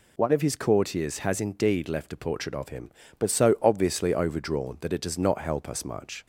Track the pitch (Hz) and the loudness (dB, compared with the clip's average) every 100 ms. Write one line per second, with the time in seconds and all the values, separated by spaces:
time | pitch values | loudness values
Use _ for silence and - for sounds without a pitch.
0 | _ - 117 147 147 - - 101 98 90 | _ -2 2 2 2 0 4 4 4 -2
1 | 76 - 98 95 104 98 107 95 78 80 | -4 -4 -2 -2 -4 2 2 2 -2 -6
2 | - 76 82 73 - 71 67 64 60 _ | -6 -8 -6 -6 -6 -8 -8 -12 -14 _
3 | - _ 107 - 117 107 113 101 92 - | -20 _ -2 4 4 6 4 4 0 2
4 | 90 82 85 78 71 73 64 67 85 85 | 0 2 0 -2 -4 -4 -4 -8 -6 -4
5 | 90 82 95 - 82 73 - 60 69 55 | -4 0 0 0 -2 -4 -6 -10 -8 -12
6 | - - | -12 -16